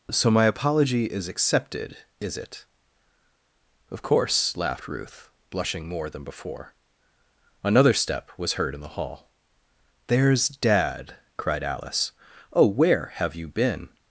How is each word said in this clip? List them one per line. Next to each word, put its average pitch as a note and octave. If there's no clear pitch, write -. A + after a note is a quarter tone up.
So -
my A2
apology B2+
is F#2+
accepted; -
is F#2+
it?" -
"Of G#2
course," -
laughed D2+
Ruth, -
blushing F2
more E2
than D2
before. -
Another A#2
step -
was F2
heard D2
in D2
the D2
hall. -
"There's C3
dad!" D2+
cried D2+
Alice. -
"Oh, E3+
where A2+
have E2+
you E2
been?" G#2